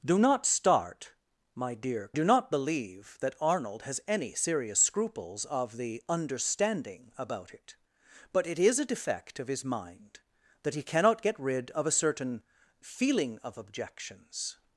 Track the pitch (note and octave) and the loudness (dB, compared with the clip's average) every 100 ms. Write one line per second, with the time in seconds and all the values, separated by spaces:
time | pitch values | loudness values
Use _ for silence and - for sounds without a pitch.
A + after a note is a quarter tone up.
0 | C#3 F#3 B3 C#4 - - G3 C#3+ F2 - | 4 6 6 6 2 4 6 6 4 -12
1 | - _ _ _ _ - B2+ A#2 B2+ A2+ | -20 _ _ _ _ -6 -4 -4 -2 -4
2 | G2+ D3 E3+ B3 A#3+ D3 C3+ D#3+ G#2 F#2 | -2 2 6 4 4 0 0 -2 -4 -12
3 | G#2 - C3 - D#3 F3 A#2 A2 C3+ C3 | -20 -4 -4 0 0 0 -2 -8 -8 -8
4 | - G#3 A#2+ - - D#3 A2+ G2+ - - | -4 -4 -4 -4 -2 -2 -2 2 2 2
5 | A3+ - F2 G2 - C#3 A#2+ A2+ A#2+ A2+ | -4 -6 -10 -10 -4 -2 -4 -4 -6 -6
6 | - E3+ D3+ B2+ - - G3+ G3+ A2 F2+ | -4 -2 -2 -4 -4 0 0 0 -6 -14
7 | - - A#2+ A2 F2+ - - - _ _ | -16 -12 -8 -8 -10 -20 -20 -20 _ _
8 | _ - - F#3 E3+ E3 F#3+ B3+ C#4+ B3 | _ -20 -2 0 0 4 4 4 -2 -2
9 | - F2+ - - B2 C3+ C3+ A#2 F2 F#2 | -2 -4 -6 -10 -6 -4 -2 -4 -4 -16
10 | G#2+ - _ _ _ _ D3 D3 - D#3+ | -20 -20 _ _ _ _ -4 -4 0 4
11 | G#3 A3 G3+ A3 C3+ C3 B2 - D3+ - | 4 4 0 0 -2 -2 -2 -2 0 2
12 | D#3 D3+ B2+ A#2 _ _ _ _ - - | 2 0 -4 -6 _ _ _ _ -18 -2
13 | C4 A#3+ C3 A2 B2 A#2 G#2 A2 G#2 - | 2 2 0 -4 -10 -12 -12 -10 -10 -10
14 | - G2+ _ - - - _ | -14 -14 _ -10 -10 -12 _